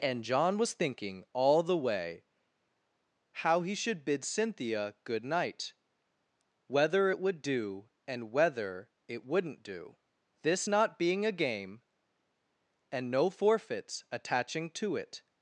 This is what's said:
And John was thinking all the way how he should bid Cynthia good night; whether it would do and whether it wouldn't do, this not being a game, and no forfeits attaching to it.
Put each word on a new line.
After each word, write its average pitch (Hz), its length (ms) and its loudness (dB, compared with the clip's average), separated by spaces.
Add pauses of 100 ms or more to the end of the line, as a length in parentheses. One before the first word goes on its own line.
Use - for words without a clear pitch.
And 127 220 0
John 151 340 2
was 226 160 0
thinking 101 520 -4 (100)
all 139 280 6
the 175 140 2
way 95 480 -2 (1080)
how 170 280 4
he 180 140 -2
should 196 300 -4
bid 143 200 0
Cynthia 113 800 -2
good 113 200 -2
night; 147 500 -2 (960)
whether 160 420 2
it 185 100 0
would 185 240 -2
do 107 480 -4 (160)
and 120 260 -8
whether 113 580 0 (180)
it 117 160 -10
wouldn't 156 380 -4
do, 98 340 -12 (460)
this 180 260 0
not 208 320 2
being 180 260 2
a 220 60 0
game, 113 500 -4 (1080)
and 127 200 -4
no 139 180 4
forfeits 196 840 -2
attaching 139 600 -2
to 196 260 -2
it. - 260 -8 (180)